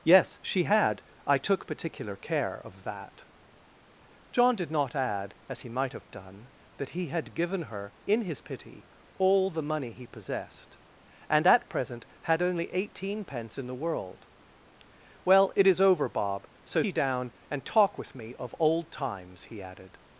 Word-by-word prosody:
'Yes, 180 Hz, +3 st, +7 dB
she 185 Hz, -, +1 dB
had; 210 Hz, +4 st, +3 dB, 0.2 s
I -, -, +6 dB
took -, -, 0 dB
particular -, -, -5 dB
care -, -, -2 dB
of -, -, -15 dB
that.' -, -, -9 dB, 1.1 s
John 245 Hz, 0 st, +5 dB
did 175 Hz, -6 st, -4 dB
not 145 Hz, -4 st, 0 dB
add, 100 Hz, -7 st, -1 dB
as -, -, -6 dB
he 120 Hz, -, -9 dB
might 130 Hz, +2 st, -1 dB
have -, -, -11 dB
done, 100 Hz, +3 st, -14 dB, 0.3 s
that 140 Hz, -, -5 dB
he 180 Hz, -1 st, -3 dB
had 165 Hz, +2 st, -4 dB
given 175 Hz, +2 st, -1 dB
her, 100 Hz, -5 st, -8 dB
in 215 Hz, +3 st, +3 dB
his 165 Hz, -, -4 dB
pity, -, -, -11 dB, 0.3 s
all 190 Hz, 0 st, +5 dB
the 160 Hz, -3 st, -3 dB
money 145 Hz, -5 st, -3 dB
he 125 Hz, +2 st, -12 dB
possessed, -, -, -8 dB, 0.5 s
and 155 Hz, +2 st, +4 dB
at 235 Hz, -, +7 dB
present 125 Hz, -9 st, -4 dB, 0.2 s
had 165 Hz, +1 st, +2 dB
only 180 Hz, -1 st, 0 dB
eighteen 200 Hz, +2 st, -3 dB
pence 120 Hz, -, -8 dB
in 135 Hz, -, -4 dB
the 125 Hz, -, -6 dB
world. 135 Hz, -, -4 dB, 1.0 s
'Well, 195 Hz, +1 st, +7 dB
it 195 Hz, -1 st, +6 dB
is 190 Hz, 0 st, +6 dB
over, 185 Hz, -5 st, +6 dB
Bob; 100 Hz, -1 st, -3 dB, 0.2 s
so -, -, +1 dB
ye -, -, 0 dB
down, 125 Hz, -3 st, 0 dB, 0.2 s
and 145 Hz, -2 st, -4 dB
talk 210 Hz, -4 st, +4 dB
with -, -, -9 dB
me 120 Hz, -1 st, -10 dB
of 125 Hz, -2 st, -8 dB
old 165 Hz, +1 st, +2 dB
times,' 90 Hz, -, -6 dB
he 110 Hz, -, -11 dB
added. 95 Hz, 0 st, -13 dB
150 Hz, 170 wpm, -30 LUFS, 120-185 Hz, 1.1 s, Yes